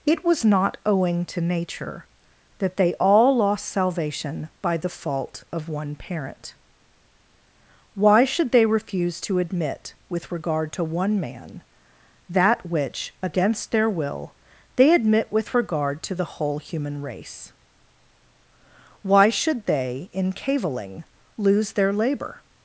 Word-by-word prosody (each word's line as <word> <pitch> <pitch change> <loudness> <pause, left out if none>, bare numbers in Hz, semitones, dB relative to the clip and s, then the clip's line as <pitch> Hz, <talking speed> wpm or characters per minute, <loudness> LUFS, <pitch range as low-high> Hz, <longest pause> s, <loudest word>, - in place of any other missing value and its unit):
It 315 +3 +2
was 340 -7 +3
not 200 -3 +3
owing 180 -4 +1
to 175 - -6
nature 170 0 -4 0.5
that 190 -3 -3
they 180 -3 +3
all 220 +8 +6
lost 205 -3 +1
salvation 160 -5 -3
by 175 -3 0
the 180 +3 -4
fault 135 -6 -6
of 165 -1 -6
one 150 -1 -6
parent. 155 -4 -9 1.4
Why 210 +3 +7
should 270 0 0
they 240 -3 +7
refuse 195 -6 -1
to 190 -3 -1
admit 170 -4 -4 0.2
with 175 -1 -6
regard 160 -2 -3
to 175 - -2
one 185 +6 -1
man 175 - -10 0.7
that 185 +3 +3
which 150 -6 -3
against 185 +4 0
their 220 0 +3
will 155 -9 -5 0.4
they 270 +6 +8
admit 220 -7 +4
with 220 +2 -1
regard 155 -11 -1
to 190 - -4
the 180 0 -2
whole 145 -3 -4
human 145 -2 -6
race? 140 -5 -11 1.5
Why 200 +2 +7
should 245 -2 -1
they 130 +4 -2
in 190 0 -1
caviling 165 - -4 0.3
lose 205 +1 +2
their 200 -1 +2
labor? 235 +7 -2
185 Hz, 130 wpm, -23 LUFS, 160-215 Hz, 1.5 s, they